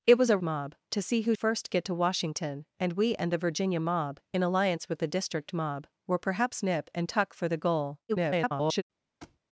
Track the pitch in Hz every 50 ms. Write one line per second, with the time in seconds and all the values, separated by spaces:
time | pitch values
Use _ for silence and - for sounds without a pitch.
0 | _ - 240 233 254 233 214 185 185 165 156 147 143 143 - _ _ _ - 208
1 | 185 - 240 226 208 233 226 - - 220 226 - - - - 180 - - 180 170
2 | 175 180 185 - - 160 151 - 175 147 139 143 151 _ _ _ 185 180 170 185
3 | 214 240 226 - 175 175 175 165 175 170 156 - 196 190 180 165 160 170 175 170
4 | 151 143 143 - _ _ - 185 180 175 185 185 196 190 170 160 - - 165 -
5 | 170 151 - 185 185 - - 156 143 - - 165 160 151 143 139 151 _ _ _
6 | _ - 185 175 - 196 185 180 240 254 - - - 185 175 156 - - - 175
7 | 170 170 - 214 196 _ - - 180 165 165 156 - 175 170 156 143 143 147 _
8 | _ - 220 180 175 151 160 170 160 247 147 139 147 156 - - - _ _ _
9 | _ _ _ _ - _ _ _ _ _